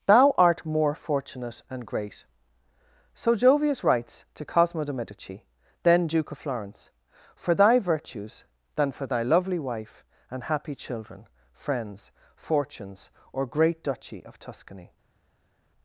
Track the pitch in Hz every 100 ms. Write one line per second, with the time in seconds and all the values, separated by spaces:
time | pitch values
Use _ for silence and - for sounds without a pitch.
0 | - 220 277 - 175 170 156 156 151 147
1 | - 143 - 131 120 - _ 127 117 117
2 | 104 - - _ _ _ _ _ _ _
3 | _ - 233 226 247 285 302 277 170 123
4 | 120 - - - 147 170 170 165 143 131
5 | 110 104 - 95 _ _ _ _ 170 175
6 | 170 165 151 139 147 123 101 - - _
7 | _ _ - _ - 165 202 247 180 156
8 | - 110 110 - - _ _ - 139 -
9 | 135 120 120 165 180 180 135 117 107 -
10 | _ _ _ 131 123 151 - 139 - 117
11 | 107 95 107 _ _ _ - 127 107 101
12 | - _ _ _ - 156 143 - 98 98
13 | - _ _ 131 131 147 160 170 147 127
14 | - 98 - - - - - 98 85 _
15 | _ _ _ _ _ _ _ _